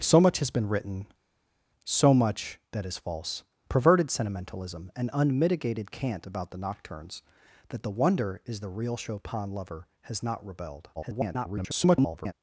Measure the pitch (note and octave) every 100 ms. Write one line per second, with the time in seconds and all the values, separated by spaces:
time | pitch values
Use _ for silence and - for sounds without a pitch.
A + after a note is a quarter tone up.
0 | - E3 F3+ - C3+ B2+ G#2 G2+ G2+ F#2+
1 | - _ _ _ _ _ _ _ - -
2 | C#3+ C3 A2 G2+ - - _ A2+ F#2 -
3 | - D#2+ - - _ _ _ C3 C#3 F3+
4 | D#3 - G#2+ F#2+ F#2 F#2 F#2 E2+ F2+ -
5 | B2 C#3+ D3 C3 E3+ E3+ A#2+ A2 G2+ -
6 | C3 F#2+ F#2+ F#2+ F#2 F2+ G2 G#2 - D#2
7 | D#2 - _ _ _ _ _ A2+ A2+ G2+
8 | D3 F#3 G#2 F#2+ - G#2+ G2 F#2+ A#2+ A#2+
9 | - G#2 - A2+ G2+ G2 F2+ E2 - _
10 | - A2+ A#2 A2+ G2+ F2 E2 D2 - -
11 | D2+ G#2+ G#2+ B2 G#2 G2+ F#2 - F3+ E3+
12 | B2+ E2 - -